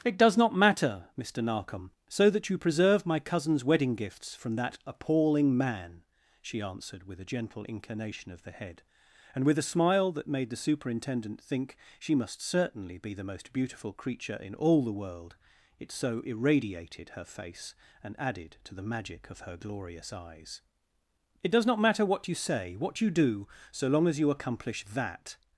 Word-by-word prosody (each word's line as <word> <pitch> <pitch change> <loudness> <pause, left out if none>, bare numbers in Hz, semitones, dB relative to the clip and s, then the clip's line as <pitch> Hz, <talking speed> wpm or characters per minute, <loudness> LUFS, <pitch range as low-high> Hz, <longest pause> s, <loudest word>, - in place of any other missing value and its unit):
"It 240 -6 0
does 225 -1 +8
not 230 -1 +5
matter, 155 - +4
Mister - - -6
Narkom, 100 -4 -4 0.2
so 200 +1 +6
that 210 0 -1
you 185 -2 -1
preserve 180 +4 +4
my 160 -2 +1
cousin's 155 -4 0
wedding 140 -6 +4
gifts 105 -4 -9
from 115 - -6
that 125 +2 -3
appalling 150 -4 +3
man," 90 -10 -3 0.4
she 115 -2 -6
answered 95 -1 -10
with 95 -1 -15
a 95 - -13
gentle 110 -1 -7
inclination 110 -3 -9
of 90 -1 -17
the - - -15
head - - -14 0.5
and 130 - -1
with 155 +1 +5
a 150 - -1
smile 185 +2 +4
that 150 -1 -8
made 130 -4 -2
the 120 - -7
superintendent 120 -6 -3
think 135 -1 -5 0.2
she 155 - 0
must 120 -5 -2
certainly 105 - -2
be 105 +3 -10
the 100 -1 -10
most 95 -2 -11
beautiful 130 -5 -4
creature 110 -1 -7
in 95 +2 -12
all 155 -3 +4
the 110 - -3
world, 90 -4 -10 0.5
it - - -14
so 120 -3 -3
irradiated 115 - -1
her - - -12
face - - -13 0.3
and - - -12
added 85 -2 -6
to 100 - -16
the 95 - -12
magic 105 -6 -8
of - - -15
her 90 -1 -12
glorious 90 -4 -11
eyes. 80 -3 -13 0.8
"It - - -1
does 230 +1 +5
not 240 -4 +3
matter 220 -1 +5
what 200 -1 0
you 170 - -2
say, 90 0 -3
what - - -4
you 220 -2 +3
do, 115 -12 +2 0.2
so 135 - -2
long 155 +5 +5
as 165 -4 +2
you 150 -2 +3
accomplish 115 -6 -5
that." 105 - -6
125 Hz, 185 wpm, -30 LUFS, 100-160 Hz, 0.8 s, does